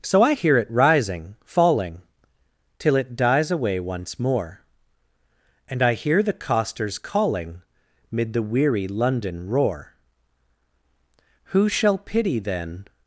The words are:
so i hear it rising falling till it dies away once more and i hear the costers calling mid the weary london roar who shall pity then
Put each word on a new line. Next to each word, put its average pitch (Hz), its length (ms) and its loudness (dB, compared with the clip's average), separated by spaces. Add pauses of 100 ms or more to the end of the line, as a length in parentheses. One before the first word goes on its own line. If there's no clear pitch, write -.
so 196 200 4
i 294 100 4
hear 156 240 2
it 110 140 0
rising 113 720 2
falling 98 580 0 (760)
till 139 180 2
it 127 200 -2
dies 135 360 2
away 113 280 0
once 90 380 -8
more 113 440 -2 (1040)
and 127 140 -2
i 120 120 4
hear 156 280 0
the 202 100 0
costers 110 680 -4
calling 90 680 -4 (480)
mid 113 220 -2
the 117 100 0
weary 110 460 0
london 101 600 -2
roar 104 460 -2 (1500)
who 202 220 2
shall 202 300 2
pity 208 400 -2
then 90 500 -6 (180)